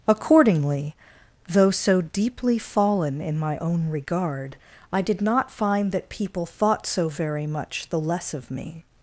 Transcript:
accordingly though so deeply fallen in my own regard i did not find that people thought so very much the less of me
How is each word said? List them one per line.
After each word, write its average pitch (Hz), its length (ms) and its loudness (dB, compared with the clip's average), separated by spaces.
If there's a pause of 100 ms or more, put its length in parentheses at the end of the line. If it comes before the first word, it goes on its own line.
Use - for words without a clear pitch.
accordingly 160 880 4 (520)
though 190 240 6
so 185 300 2
deeply 233 560 -2
fallen 196 640 0
in 156 160 -4
my 156 200 -2
own 165 320 -2
regard 143 680 -4 (360)
i 190 80 0
did 190 200 -2
not 226 300 0
find 202 400 0
that - 180 -4
people 190 360 -6
thought 214 420 0
so 165 220 -2
very 151 380 -4
much - 420 -8
the 160 120 -2
less 165 320 -4
of 131 160 -10
me 160 360 -10 (180)